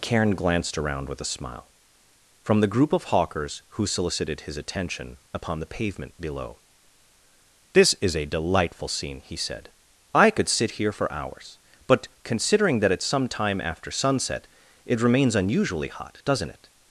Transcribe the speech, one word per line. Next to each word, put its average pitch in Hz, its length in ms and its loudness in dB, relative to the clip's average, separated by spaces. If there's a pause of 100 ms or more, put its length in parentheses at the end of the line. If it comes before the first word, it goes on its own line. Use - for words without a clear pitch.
Cairn 110 340 2
glanced 87 420 0
around 71 300 -4
with 69 140 -8
a - 40 -8
smile, - 440 -10 (760)
from 107 180 4
the 104 60 4
group 120 240 2
of 180 140 0
hawkers 80 640 0
who - 160 -2
solicited 87 560 -4
his 73 160 -10
attention 73 600 -8 (160)
upon - 260 -6
the 80 60 -6
pavement - 540 -8
below. 69 380 -8 (1160)
"This 185 280 8
is 90 140 0
a 76 100 -2
delightful 82 600 0
scene," 69 340 -8
he - 140 -14
said. - 340 -8 (440)
"I 202 180 6
could - 180 0
sit - 220 0
here 104 200 -2
for - 220 -4
hours; - 460 -10 (260)
but - 220 4 (160)
considering 156 560 2
that 98 120 4
it's 90 140 0
some 135 220 0
time 101 340 -2
after 78 300 -8
sunset - 560 -2 (380)
it 117 160 0
remains 120 340 4
unusually 98 540 2
hot, - 360 -14
doesn't 113 240 0
it?" - 200 -20 (200)